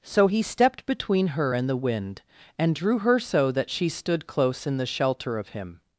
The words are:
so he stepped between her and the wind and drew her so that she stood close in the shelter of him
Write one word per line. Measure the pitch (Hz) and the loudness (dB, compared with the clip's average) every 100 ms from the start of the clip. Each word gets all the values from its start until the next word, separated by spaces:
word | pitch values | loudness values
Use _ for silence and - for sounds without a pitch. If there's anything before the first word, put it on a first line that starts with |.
so | - - 196 | 0 2 4
he | 214 | 4
stepped | 208 - 254 - | -2 2 2 2
between | - 262 - 190 190 | -6 -6 0 2 2
her | 139 139 | 0 0
and | 123 131 | 0 0
the | 127 | 0
wind | 127 110 98 95 _ - - - | 0 -2 -4 -10 _ -20 -16 -2
and | 165 | 0
drew | 156 190 240 | 2 0 0
her | 214 247 | 2 2
so | - 156 135 | 2 2 2
that | 131 - | 0 -4
she | - 170 | -2 -2
stood | - - 170 - | -2 -2 -2 -2
close | - 131 131 147 | 0 0 0 -4
in | 135 | -4
the | 123 | -4
shelter | - 135 131 131 113 | -2 -2 -2 -4 -6
of | 101 | -6
him | 107 92 85 _ | -10 -12 -14 _